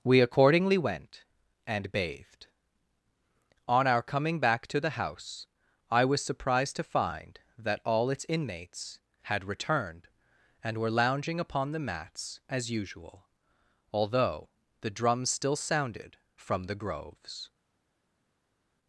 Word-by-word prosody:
We 130 +1 +8
accordingly 150 +10 +7
went, 95 - -5 0.4
and 105 -3 -3
bathed. 95 -5 -5 1.2
On 125 +2 +5
our 120 -2 +5
coming 155 +6 -1
back 115 -3 +3
to 145 - -1
the 160 +1 -1
house, 120 - -6 0.4
I 120 +2 +6
was 140 +2 +2
surprised 130 -1 0
to - - -3
find - - -3 0.2
that 105 -2 -2
all 115 +2 +2
its 135 0 -3
inmates 125 - -5 0.2
had 100 -2 -2
returned, 100 - -3 0.6
and 110 0 -4
were 115 0 0
lounging 135 +9 +1
upon 140 -4 -2
the 160 - -4
mats 85 - -7
as 125 -3 -3
usual, 110 -5 -8 0.7
although 110 +4 +1 0.3
the 115 - -3
drums 120 +4 +1
still 140 +1 +1
sounded 145 -7 -2 0.2
from 95 -2 -4
the 105 +2 -5
groves. 105 -2 -9
120 Hz, 125 wpm, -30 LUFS, 105-140 Hz, 1.2 s, We